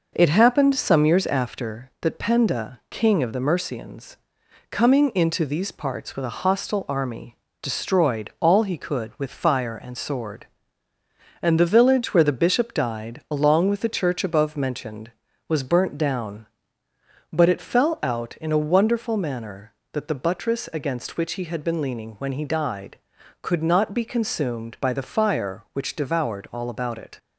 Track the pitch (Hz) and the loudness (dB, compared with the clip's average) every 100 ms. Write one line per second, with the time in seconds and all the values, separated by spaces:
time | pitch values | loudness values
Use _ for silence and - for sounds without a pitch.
0 | _ - 165 170 240 269 277 262 - 156 | _ 2 4 6 6 6 4 2 2 4
1 | 151 180 190 135 123 - 117 110 131 _ | 6 4 2 -2 -2 -4 -8 -8 -14 _
2 | 165 - - 240 220 123 110 127 _ - | -4 -2 0 2 2 0 -6 -12 _ 0
3 | 226 196 120 123 131 175 - 117 117 113 | 2 2 0 0 0 0 -2 -8 -10 -14
4 | - - _ _ _ _ _ - 240 277 | -16 -20 _ _ _ _ _ 2 4 6
5 | 285 190 165 - 143 156 196 - 143 113 | 4 2 0 0 -2 -2 -6 -6 -6 -6
6 | - - 127 110 185 196 - 208 - 135 | -8 -6 -6 -2 0 0 -2 -4 -2 -4
7 | 131 117 117 _ _ _ 143 - - 185 | -4 -8 -14 _ _ _ -10 -8 0 2
8 | 151 110 104 _ 165 196 202 170 - 135 | 4 0 -6 _ 4 4 2 -4 -4 -4
9 | 113 - 139 - 170 131 120 110 123 120 | -4 -6 -8 0 2 2 -2 -6 -10 -12
10 | - 135 110 104 - _ _ _ _ _ | -6 -6 -6 -10 -18 _ _ _ _ _
11 | _ _ _ _ 170 160 170 214 254 262 | _ _ _ _ 2 4 6 6 6 4
12 | - 180 147 131 175 - 226 - 123 110 | 2 4 4 2 0 2 -2 -2 -2 -4
13 | 110 123 _ 143 147 156 196 202 226 - | -8 -12 _ 2 4 4 2 0 -4 0
14 | 180 175 180 156 151 147 135 120 113 107 | -2 0 0 0 0 -2 -4 -4 -10 -12
15 | 113 _ _ _ _ 156 127 175 190 143 | -14 _ _ _ _ -4 2 2 2 -2
16 | 147 131 107 104 110 _ _ _ _ _ | -2 -2 -4 -10 -16 _ _ _ _ _
17 | _ _ _ 156 170 165 - 240 302 - | _ _ _ 2 4 4 0 2 2 0
18 | 139 120 117 - 156 151 151 185 214 233 | -2 -2 -6 -8 -2 0 4 4 4 0
19 | - 220 160 127 110 98 104 _ _ 151 | -2 -4 -2 -4 -8 -12 -16 _ _ -8
20 | - 139 165 190 - 233 - 160 139 123 | -4 -2 -2 -2 -2 -4 -4 -4 -4 -4
21 | - - 165 - 165 165 151 165 139 120 | -6 -6 -6 -6 -6 -4 -2 -2 -2 -4
22 | 113 104 139 131 147 160 143 98 98 - | -8 -6 -6 -4 -4 -2 -2 -6 -10 -18
23 | _ _ - _ - 170 160 175 220 214 | _ _ -20 _ -4 0 4 4 2 -2
24 | 226 240 220 - 131 117 113 - 131 123 | -2 -2 -2 -2 -2 -2 -8 -4 -2 -2
25 | - - 214 143 98 101 _ 139 - - | -2 0 0 0 -4 -8 _ -8 -6 -6
26 | 131 165 131 101 - 120 120 113 123 113 | -2 -2 -2 -4 -8 -6 -6 -4 -6 -6
27 | - - _ | -12 -20 _